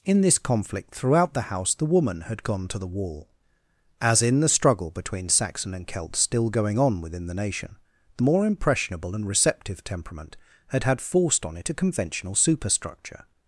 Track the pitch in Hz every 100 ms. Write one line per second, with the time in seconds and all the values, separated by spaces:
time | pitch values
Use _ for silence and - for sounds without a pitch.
0 | - 196 190 - - 117 95 101 - -
1 | 127 160 175 135 - 95 92 - 156 180
2 | 131 85 85 110 - 98 92 101 92 95
3 | 92 76 - _ _ _ _ _ _ _
4 | 117 113 117 135 156 - 151 101 85 92
5 | - 98 90 - 104 - 98 92 87 95
6 | 80 - - 120 113 110 104 107 139 92
7 | 80 87 85 90 104 - - - _ _
8 | _ - 127 180 214 208 - 127 - 87
9 | 90 104 104 101 156 - - 90 - 92
10 | - 80 76 - - _ _ 131 120 127
11 | - 185 170 - 80 82 - 156 190 -
12 | 85 - 92 92 - 156 101 - - -
13 | - - - _